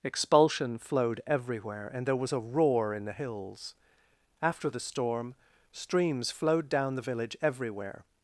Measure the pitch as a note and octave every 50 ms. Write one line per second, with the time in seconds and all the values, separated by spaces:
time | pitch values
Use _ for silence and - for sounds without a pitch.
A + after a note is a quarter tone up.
0 | - C3+ - - - - - D3+ D#3 D#3 - - C#3+ B2 A#2 A2+ - - D3+ C3
1 | B2 A#2 A2+ A2 - - D3+ C3+ B2 A#2+ A#2+ A2 G2+ G#2+ G#2 G#2 G#2 - C3+ B2+
2 | B2 C#3 C3+ B2+ C3 A#2+ D3 B2+ A2 A#2 B2 D#3 D#3+ C#3+ B2+ A#2 A2 G#2+ G#2+ G#2
3 | G2+ G#2 G2+ - C#3+ B2 A2+ G#2 F#2+ F#2+ G2+ - - - - _ _ _ _ _
4 | _ _ _ _ _ _ _ _ D#3 E3 E3 - - D3 A#2 A#2+ - - - -
5 | B2 A#2 A#2 A#2 A#2+ B2 B2+ _ _ _ _ _ _ _ - - - - - F3+
6 | F3+ E3+ C#3+ B2 A#2 - - - D#3+ D#3 D#3+ E3 D#3+ C#3 D#3 C#3 C3+ C3+ C3 B2+
7 | A#2+ C3+ B2 A#2 A#2 A2+ - - - D3+ C3 B2+ B2+ A2+ G2+ G2+ G2 G2 - -
8 | - _ _ _